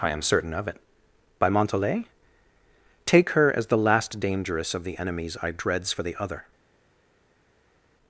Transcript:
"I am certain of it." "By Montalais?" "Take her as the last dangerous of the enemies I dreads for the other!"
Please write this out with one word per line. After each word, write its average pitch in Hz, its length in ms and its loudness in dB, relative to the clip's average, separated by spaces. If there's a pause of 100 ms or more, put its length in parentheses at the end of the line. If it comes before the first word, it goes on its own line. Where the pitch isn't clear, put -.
"I 85 80 0
am 76 120 -4
certain 82 320 0
of 101 140 -6
it." 92 100 -10 (600)
"By 92 100 4
Montalais?" 104 560 0 (1000)
"Take 175 260 6
her 147 200 4
as 113 160 -2
the 117 100 2
last 107 440 2
dangerous 92 540 -2
of 87 100 -6
the 90 140 -8
enemies 85 440 -6
I 85 100 -4
dreads 90 400 -4
for - 120 -6
the 85 180 -6
other!" - 260 -8 (1600)